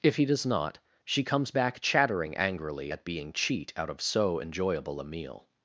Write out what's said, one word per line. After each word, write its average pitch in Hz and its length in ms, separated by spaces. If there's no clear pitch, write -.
If 151 120
he 147 100
does 139 200
not, 87 340
she - 200
comes 143 280
back 127 300
chattering 95 560
angrily 76 560
at 73 140
being 78 280
cheat - 440
out 80 120
of 76 140
so 98 380
enjoyable 80 600
a 69 40
meal. 73 420